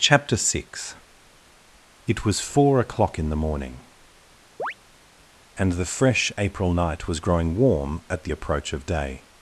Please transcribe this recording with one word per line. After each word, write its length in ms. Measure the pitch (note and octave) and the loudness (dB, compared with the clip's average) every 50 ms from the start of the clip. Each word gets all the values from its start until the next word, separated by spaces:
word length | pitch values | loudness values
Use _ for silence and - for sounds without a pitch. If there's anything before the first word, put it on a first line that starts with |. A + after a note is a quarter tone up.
| - | 6
CHAPTER 320 | - D3 C#3 - - B2+ | 6 4 4 4 0 -2
six 600 | G2+ - - - - - - - - - - - - - _ - - - _ _ - _ _ _ _ _ _ - - _ _ _ _ - | 0 0 0 -2 -2 -6 -8 -14 -12 -12 -12 -14 -18 -20 _ -20 -20 -20 _ _ -20 _ _ _ _ _ _ -20 -20 _ _ _ _ -4
It 180 | - A2 - - | -2 -2 0 0
was 140 | A2 F#2+ - | 0 0 0
four 400 | - - - D3 C#3+ C#3 C#3 C3 | -4 0 4 4 6 6 6 4
o'clock 400 | A2 - - - G#2 F2+ - - | 2 0 2 0 0 0 2 -4
in 120 | D#2+ D2+ | -2 -2
the 120 | D#2 D#2 | 0 0
morning, 380 | D#2 D#2 D2+ C#2+ C#2 B1+ B1+ B1+ - - - - - - _ - _ _ - _ - - - - - - - - - - - - - _ _ - - _ _ - - - - | 0 0 -2 -4 -6 -8 -12 -16 -20 -20 -20 -20 -20 -20 _ -20 _ _ -20 _ -20 -20 -10 -8 -8 -8 -8 -12 -20 -20 -20 -20 -20 _ _ -20 -20 _ _ -20 -20 -16 -4
and 180 | - F#2+ F#2+ | 0 0 0
the 120 | F2 F2 F#2 | 0 0 -4
fresh 480 | - - - C3+ C3 A2 - - - - - | -4 0 2 2 4 4 2 -2 -2 -2 -2
April 340 | G2+ F#2+ - - G2 F2+ | -4 -4 -2 0 0 0
night 340 | F2 F2 F2 E2 D#2 - - | 2 2 0 0 -2 -6 -6
was 120 | - E2+ D#2 | -6 -6 -2
growing 400 | - - F2 E2+ E2 E2 E2 G2+ | 0 2 2 2 2 0 2 2
warm 420 | C3 C3+ F#2+ D2 C#2+ C#2+ D#2 E2 - - | 4 4 4 2 0 -4 -6 -8 -6 -6
at 160 | - - - | -8 -6 -4
the 80 | - | -6
approach 420 | D2+ - - - D#2 C#2+ - - | -6 -6 -2 -2 -2 -2 -2 -6
of 140 | - C#2+ C#2 | -8 -8 -4
day. 380 | - F2 D#2 C#2+ C#2 C2 C2+ - _ _ _ | -4 -4 -2 -2 -6 -8 -12 -16 _ _ _